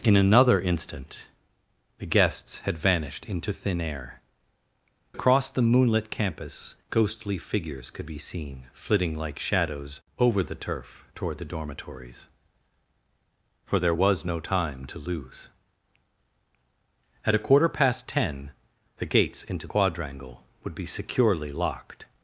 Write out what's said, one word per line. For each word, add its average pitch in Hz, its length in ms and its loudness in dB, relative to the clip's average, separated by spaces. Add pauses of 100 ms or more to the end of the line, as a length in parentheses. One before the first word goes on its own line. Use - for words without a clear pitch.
In 107 120 6
another 101 440 6
instant 85 640 -4 (720)
the 92 80 -8
guests - 540 2
had 92 140 -2
vanished 80 520 0
into 95 260 -4
thin 92 260 -4
air 73 440 -8 (880)
across 131 400 2
the 135 100 0
moonlit 117 480 4
campus - 680 -6 (120)
ghostly 101 480 0
figures 80 540 -4
could - 160 -10
be 78 100 -8
seen 69 560 -8
flitting 82 420 0
like 78 240 -6
shadows 76 600 -2 (160)
over 110 260 4
the 82 120 -4
turf - 580 -8
toward 80 240 -4
the 78 160 -8
dormitories, 67 760 -10 (1400)
for 98 140 2
there 85 140 2
was 90 340 2
no 85 140 -2
time 78 460 -2
to 67 160 -12
lose. 76 480 -8 (1800)
At - 80 4
a 107 100 0
quarter 143 240 6
past - 400 0
ten 71 440 -2 (460)
the - 80 -4
gates 85 360 2
into 87 240 -6
Quadrangle 73 760 -2 (220)
would 90 100 -6
be 90 120 -6
securely 85 680 0
locked. - 540 -6 (180)